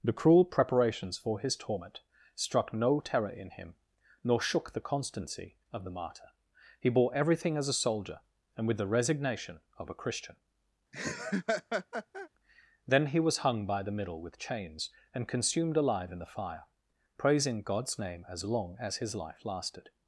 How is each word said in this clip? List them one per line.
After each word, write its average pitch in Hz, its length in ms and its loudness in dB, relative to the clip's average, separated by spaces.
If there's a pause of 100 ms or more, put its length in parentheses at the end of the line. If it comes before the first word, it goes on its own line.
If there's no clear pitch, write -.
The 117 100 2
cruel 170 320 10
preparations 123 720 2
for 107 200 -2
his 131 160 0
torment - 460 -8 (320)
struck - 400 0
no 123 260 4
terror 113 300 0
in 92 220 -10
him, 85 240 -14 (480)
nor 120 180 4
shook - 320 0
the 110 80 -4
constancy - 760 -6 (140)
of 104 120 -8
the 92 80 -8
martyr. 87 380 -10 (500)
He 127 100 2
bore 123 240 6
everything 160 420 2
as 143 120 -2
a 139 60 0
soldier, 104 480 -2 (360)
and 113 100 -2
with 113 100 2
the 101 100 -2
resignation 120 720 0 (180)
of - 120 -10
a - 100 -10
Christian. - 360 -6 (2500)
Then 139 200 4
he 143 120 2
was 160 200 4
hung 110 280 0
by 101 160 -2
the 101 80 -4
middle 95 300 -4
with 85 180 -12
chains 90 520 -8 (240)
and 120 140 -4
consumed 160 480 0
alive 101 360 0
in 90 60 -10
the 85 80 -10
fire, 87 380 -8 (520)
praising 139 460 2
God's 110 360 -2
name 87 300 -8
as 90 160 -8
long 101 340 -2
as 104 180 -6
his 113 180 -4
life 80 300 -8
lasted. - 440 -8 (180)